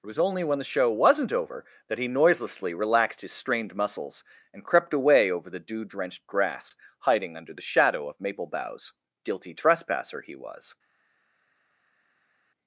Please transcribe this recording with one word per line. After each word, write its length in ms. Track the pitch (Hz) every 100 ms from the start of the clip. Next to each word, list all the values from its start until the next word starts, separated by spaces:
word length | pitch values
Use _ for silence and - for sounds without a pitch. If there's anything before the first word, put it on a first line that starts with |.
It 40 | 104
was 100 | 127
only 260 | 185 185
when 140 | 165 143
the 60 |
show 280 | 131 143 123
wasn't 400 | 110 185 285 240
over 320 | 107 80 64 - _ _
that 120 | 120
he 80 | 123
noiselessly 680 | 131 165 170 110 - 92
relaxed 480 | 85 107 117 110 -
his 100 | 95
strained 440 | - - 117 104
muscles, 480 | 95 104 - 71 - _ - _
and 140 | 98
crept 300 | - 170 170
away 340 | 147 135 135 98
over 200 | 90 85
the 100 | 90
dew 260 | 87 110
drenched 400 | 104 98 92 -
grass, 500 | _ 101 95 67 - - - _
hiding 360 | - 113 92 82
under 160 | 80
the 80 | 76
shadow 480 | - 165 139 90 73
of 100 | -
maple 280 | 98 98 85
boughs, 460 | 80 58 53 - _ _ _
guilty 300 | - 92 92
trespasser 680 | 80 160 165 - 69 - 76
he 140 | -
was. 380 | 67 58 - - - _ _ _ _ _ _ _ _ _ _ _ _ _ _ _ _ _ _